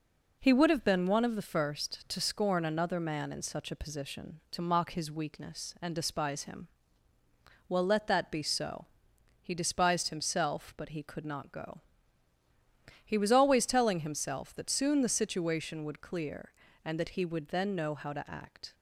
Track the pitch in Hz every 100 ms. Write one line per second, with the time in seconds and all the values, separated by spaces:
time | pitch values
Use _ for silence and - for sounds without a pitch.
0 | _ _ _ _ 262 254 320 294 208 185
1 | 180 214 240 214 - 170 147 147 - -
2 | - - - - 208 175 165 156 170 175
3 | 165 151 143 143 - 151 - 160 - 147
4 | 139 - - 156 _ - 175 170 170 180
5 | 151 156 156 - 156 160 - - 175 165
6 | - - 151 143 - - 170 _ _ _
7 | _ _ _ _ - - _ 180 180 214
8 | 214 185 - 160 147 - 147 - - _
9 | _ _ _ _ - 170 170 - 180 175
10 | - 156 - 180 151 147 - - 151 151
11 | - - 151 143 - 156 - - _ _
12 | _ _ _ _ _ _ _ _ - -
13 | - 214 202 254 277 262 - 254 233 175
14 | 147 147 - 139 - - - - 277 294
15 | 240 - 214 190 170 160 - 160 151 143
16 | - 175 151 - - _ - _ 160 160
17 | 165 - 175 165 147 175 196 185 151 143
18 | 147 143 - 80 - - - _